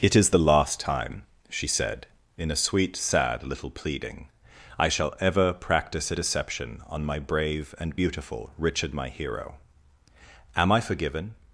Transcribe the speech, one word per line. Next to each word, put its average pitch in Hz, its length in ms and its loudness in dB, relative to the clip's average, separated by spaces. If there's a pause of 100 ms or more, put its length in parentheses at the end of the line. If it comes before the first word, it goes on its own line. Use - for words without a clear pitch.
"It 101 140 4
is 104 160 8
the 90 80 6
last 76 400 4
time," 67 460 -4 (240)
she - 180 -6
said, - 380 -4 (320)
in 82 120 -4
a 76 60 -2
sweet 95 400 0
sad 62 480 0
little 69 260 -6
pleading, - 580 -8 (500)
"I 78 100 4
shall 76 320 0
ever 92 320 4
practice 82 580 -2
a 82 60 -2
deception 73 760 -4
on 76 160 -6
my 73 140 -2
brave 76 640 -2
and 82 180 -4
beautiful 76 640 -2
Richard 78 340 0
my 67 140 -4
hero! 65 480 -8 (1040)
Am 92 160 4
I 117 80 4
forgiven?" 80 540 -4 (180)